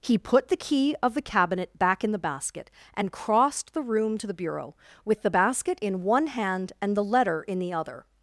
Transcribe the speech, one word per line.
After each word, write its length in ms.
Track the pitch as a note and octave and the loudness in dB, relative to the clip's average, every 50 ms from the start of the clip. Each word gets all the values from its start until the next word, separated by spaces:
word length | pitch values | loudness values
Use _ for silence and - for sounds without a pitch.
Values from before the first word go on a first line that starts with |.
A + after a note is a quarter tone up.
He 160 | - - A#3 | 2 2 0
put 300 | G3 _ - A#3+ C4+ - | 0 _ 4 2 2 4
the 100 | - F#4+ | 2 -4
key 400 | F4 - - D4+ C4+ C4+ C#4+ D4 - - | -4 0 0 0 2 2 2 0 0 -2
of 120 | B3+ A3+ | -2 -2
the 60 | D4 | -2
cabinet 560 | - - - G3+ F3+ E3+ F#3 F3+ F3+ _ _ | -8 0 2 2 2 2 0 -4 -4 _ _
back 280 | - F#3+ F3+ F#3+ - - | 0 2 2 2 0 0
in 80 | G#3+ G#3+ | -2 -2
the 60 | F#3+ | -2
basket, 520 | D#3+ D#3+ C#3+ C#3 - - - - - - _ - - - - | -4 -6 -6 -6 -8 -10 -10 -12 -16 -16 _ -20 -20 -12 -6
and 160 | - G#3 F#3 | -6 -6 -4
crossed 640 | - - - - G#3+ A3+ C4 D4 C#4 - - - _ | -6 -8 -2 2 4 4 4 4 2 -4 -12 -6 _
the 80 | D#4+ | -6
room 360 | C#4 A#3+ A3 A3 A3 A3 A3 G#3 | -4 -2 0 0 0 0 -2 -4
to 80 | - | -6
the 60 | G3+ F#3 | -8 -8
bureau, 420 | E3+ F3+ D#3+ D3 D3 C3+ C3 - _ _ - - - _ | -6 -6 -6 -6 -6 -10 -12 -16 _ _ -20 -20 -12 _
with 180 | G#3+ G#3+ - - | -2 -2 0 0
the 80 | G3+ | 2
basket 520 | F3 F3+ F#3 A3 B3 - - F4+ F4+ - | 4 4 4 4 2 0 -2 -4 -4 -2
in 220 | G#3+ G3+ F#3+ F#3 | -2 -4 -4 -2
one 240 | F3+ G3 A3+ C4+ D#4 | 0 2 2 2 2
hand 460 | D#4+ - - G3+ F#3+ F#3 F#3 F#3 F3 - _ | 0 -2 -4 -2 -2 -2 -2 -4 -8 -6 _
and 140 | G#3 G3+ G#3 | -2 0 0
the 80 | G3+ G#3 | 0 0
letter 400 | G3+ A3+ B3+ B3 F#3+ D#3+ D#3 - | 2 2 2 4 2 0 -2 -4
in 160 | - F#3+ F#3 | -4 -4 -4
the 120 | F3+ F3+ | -4 -2
other. 320 | F3+ D#3+ D#3 C#3+ B2 A#2+ - _ _ _ | -4 -4 -6 -6 -10 -14 -18 _ _ _